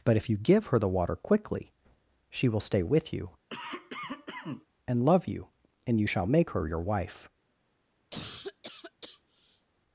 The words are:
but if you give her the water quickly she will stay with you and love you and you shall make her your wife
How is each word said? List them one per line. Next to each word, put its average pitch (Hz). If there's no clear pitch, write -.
but 113
if -
you 107
give 180
her 123
the 101
water 90
quickly -
she -
will 107
stay 98
with 139
you 90
and 120
love 175
you 92
and 117
you 104
shall 95
make 160
her 82
your 80
wife 90